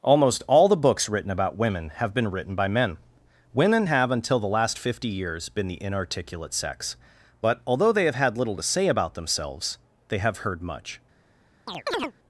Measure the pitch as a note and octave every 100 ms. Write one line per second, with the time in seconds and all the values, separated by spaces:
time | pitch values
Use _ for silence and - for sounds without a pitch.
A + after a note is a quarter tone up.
0 | B2+ D3 C3+ - - C#3+ F#3+ F#3+ C#3 G#2
1 | - G#2 G2 F#2 F#2 F#2 A2+ F2+ D#2+ -
2 | A#2 A2+ A2 F2+ E2+ G2 G2 A2 A#2 D#2+
3 | - _ _ _ _ A#2+ F#3 A3+ G3 C#3
4 | B2+ B2 - B2+ G#2 A2 A2+ - B2 A#2
5 | A#2+ F#2+ F2+ E2 - - F#2+ F2 G2 G2
6 | F2+ - E2+ F2 D#2+ - D2+ - - -
7 | - _ _ _ A2 A#2 - B2+ G#3+ G#3
8 | E3 C3 C3+ A2 A#2+ F#2+ - F3+ F#3+ A2+
9 | E2+ - D#2+ - D2 C#2 - - _ _
10 | _ G2+ A2 G2+ G#2 F2 F2 C#2+ - -
11 | _ _ _ _ _ _ - E3 D5 A#4
12 | D4 _